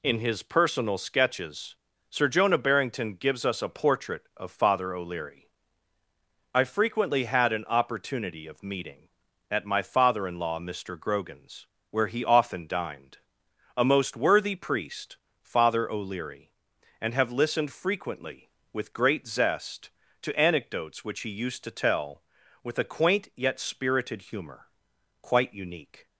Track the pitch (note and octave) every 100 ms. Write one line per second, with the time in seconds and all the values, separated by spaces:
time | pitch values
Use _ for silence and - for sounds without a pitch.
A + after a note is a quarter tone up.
0 | D3 A2+ A#2 G#2+ - E3 E3+ - A2+ F#2+
1 | - C3 B2+ - E2 D2 - - _ _
2 | _ - C#3+ D3 G3 D#3+ C3+ C#3 C3 -
3 | A2 F#2 C3+ B2+ B2+ A2+ G2+ - D3 C3
4 | - E2 _ - - - G#2+ F#2+ F#2 F2+
5 | F2 F2 D2 C#2+ _ _ _ _ _ _
6 | _ _ _ _ _ B2+ C3 - A3 A3
7 | F3+ C#3 A#2 B2+ A#2+ G#2+ - A#2 A#2+ A2
8 | - B2+ G2 D#2+ D#2 D2+ G2 G2 D#2 C#2
9 | D#2 _ _ _ _ G#2 G2+ G2+ G2+ C3
10 | B2+ G#2+ F#2+ F2 E2+ E2 F2 F2 - E2+
11 | A2 G#2 D#2+ C#2+ C#2 - - _ _ G#2+
12 | G#2 A#2 G2 A#2+ A#2+ F2+ D#2+ F2+ E2 C#2+
13 | C2+ - _ _ _ _ _ - B2 C#3
14 | C3 A#2 D3 G#3 G3+ F#2+ - B2+ D2+ -
15 | - - _ _ _ A#2+ A#2+ A2+ A#2 G#2+
16 | G2 F#2 D2+ C#2+ _ _ _ _ _ _
17 | A2+ B2 A#2+ B2 D3+ D#3+ D3 - F#3 G3
18 | B2 G#2 E2 - _ _ _ G#2+ G#2+ -
19 | B2+ D#3 A2+ A#2+ A2 D#2 - - - _
20 | _ _ - - D#3+ D#3 - F#2+ D#2 -
21 | G#2+ G2+ A2+ G#2 B2+ - - - B2 F2
22 | D2 D2 _ _ _ _ A#2+ B2+ A#2 -
23 | E3 G3+ - - B2+ B2+ - - C3 C3
24 | - G#2 - G#2+ D#2 C2+ _ _ _ _
25 | _ _ - B2 B2+ G2 F#2 F2 D2 -
26 | _